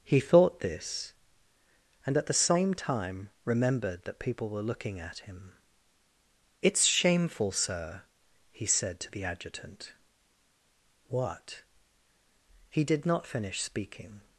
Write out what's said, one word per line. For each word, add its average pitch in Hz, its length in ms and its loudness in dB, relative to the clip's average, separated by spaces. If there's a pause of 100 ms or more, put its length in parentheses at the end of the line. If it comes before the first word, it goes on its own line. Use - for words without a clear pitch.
He 143 160 4
thought 175 400 8
this, - 540 -6 (920)
and 135 120 0
at 139 80 0
the - 80 -2
same 185 400 4
time 98 560 -4 (160)
remembered 117 600 2
that - 140 -10
people 117 300 -4
were 104 120 -4
looking 107 380 -6
at 82 200 -10
him. 95 360 -16 (1080)
"It's - 240 4
shameful, 170 640 2
sir!" 85 520 -6 (480)
he - 140 -8
said 92 340 0
to - 100 -12
the 98 140 -8
adjutant. - 720 -10 (1120)
"What..." - 560 -6 (1040)
He 156 140 2
did 147 220 2
not 170 200 0
finish 104 360 -4
speaking. 101 600 -10 (160)